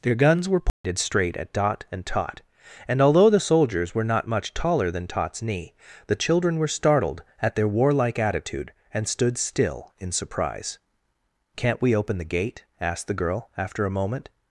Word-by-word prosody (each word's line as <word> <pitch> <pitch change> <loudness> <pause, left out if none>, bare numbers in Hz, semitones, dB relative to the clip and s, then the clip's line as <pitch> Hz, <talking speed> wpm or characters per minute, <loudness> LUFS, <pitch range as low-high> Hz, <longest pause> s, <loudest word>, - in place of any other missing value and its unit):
Their 120 -1 +2
guns 160 +8 +5
were 185 -1 +4
pointed 90 - -5
straight 90 -2 +1
at - - -9
Dot 105 +1 -1
and 90 0 -8
Tot, - - -4 0.5
and 125 +3 +3
although 170 +10 +9
the 205 -2 +6
soldiers 115 - +2
were 115 - 0
not 115 0 0
much 110 -4 -2
taller 165 - 0
than 90 0 -6
Tot's 90 - -4
knee, 100 -7 -6 0.3
the - - +2
children 170 0 +2
were 155 -1 +1
startled 150 -1 +2 0.2
at - - -1
their 110 -1 +2
warlike 120 +2 +2
attitude 105 -4 -2 0.2
and 110 0 -3
stood 120 +1 +1
still - - -1
in 95 -2 -8
surprise. - - -3 0.8
"Can't 120 0 -1
we 125 -3 +5
open 105 -1 -1
the 85 - -7
gate?" 85 +2 -4
asked - - -3
the - - -3
girl, - - -3
after 95 +2 -3
a 95 0 -3
moment. 95 0 -4
115 Hz, 180 wpm, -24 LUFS, 95-145 Hz, 0.8 s, although